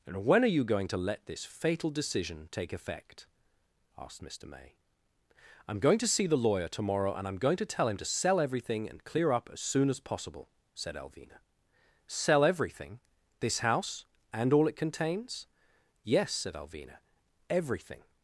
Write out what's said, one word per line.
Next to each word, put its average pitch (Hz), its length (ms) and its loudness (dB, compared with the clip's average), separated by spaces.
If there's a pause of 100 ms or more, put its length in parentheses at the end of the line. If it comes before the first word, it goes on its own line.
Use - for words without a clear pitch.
"And 95 200 -6
when 190 180 6
are 226 100 4
you 147 100 4
going 101 260 2
to 104 80 -2
let 95 280 -2
this - 200 -10
fatal 160 460 -2
decision 87 580 -4
take 90 240 -6
effect?" - 540 -10 (720)
asked 65 240 -14
Mister - 240 -14
May. 67 260 -18 (920)
"I'm 104 120 -4
going 151 200 6
to 240 80 0
see 208 180 2
the 156 160 4
lawyer 101 260 4
tomorrow, 98 460 0
and 95 160 -6
I'm 95 80 -6
going 139 220 0
to 220 80 -4
tell 131 240 0
him 101 80 -2
to - 80 -8
sell 185 340 2
everything 123 480 -2
and - 160 -16
clear 160 260 0
up 120 220 0
as - 80 -14
soon 139 300 2
as 127 100 -2
possible," - 480 -8 (260)
said 76 220 -8
Alvina. 69 440 -14 (680)
"Sell 147 380 4
everything! 117 540 -2 (400)
This - 180 0
house, 120 480 0 (260)
and 123 220 4
all 151 140 6
it 151 80 -4
contains?" 165 720 -4 (540)
"Yes," 104 300 0
said 90 220 -6
Alvina. 76 460 -14 (500)
"Everything." 139 540 -2 (200)